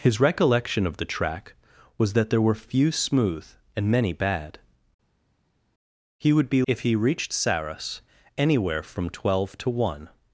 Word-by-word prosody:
His 120 -5 +3
recollection 120 - +3
of 80 - -8
the - - -4
track - - -5 0.5
was 110 -3 +1
that 110 -2 +2
there 115 - +4
were 110 0 +3
few 125 +8 +1
smooth 110 - 0 0.3
and 105 +1 0
many 115 -7 +2
bad. 95 -6 -3 1.6
He 150 0 +4
would 150 -5 +2
be 130 -2 +4
if 125 -2 0
he 120 -2 +1
reached 120 +9 0
Sarras 80 -1 -2 0.4
anywhere 120 - +1
from 90 -3 -6
twelve 95 0 -2
to - - -7
one. 105 -12 -2
110 Hz, 150 wpm, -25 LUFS, 95-125 Hz, 1.6 s, there